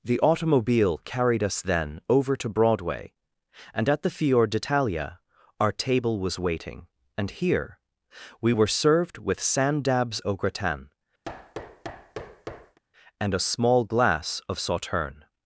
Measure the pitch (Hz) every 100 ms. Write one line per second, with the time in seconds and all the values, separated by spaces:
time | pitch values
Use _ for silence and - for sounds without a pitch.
0 | 107 120 143 165 165 139 110 120 101 78
1 | - 123 123 117 101 - 92 87 78 78
2 | - 131 135 135 123 104 113 104 85 64
3 | 50 _ _ _ _ - - - 113 147
4 | 180 - 151 123 110 107 - 143 127 80
5 | 73 82 _ _ _ _ 107 - 131 127
6 | 117 107 92 90 90 82 - 60 - _
7 | _ - 101 - 180 107 67 - _ _
8 | _ - - - 117 110 107 - 151 165
9 | 175 - 107 92 - - 135 147 131 127
10 | 120 107 101 98 98 - 95 73 69 _
11 | _ _ - - - - - - - -
12 | _ - - - - - - _ _ _
13 | - _ 101 90 - - 120 127 110 113
14 | 117 80 - - - 92 - 87 - 87
15 | 73 73 _ _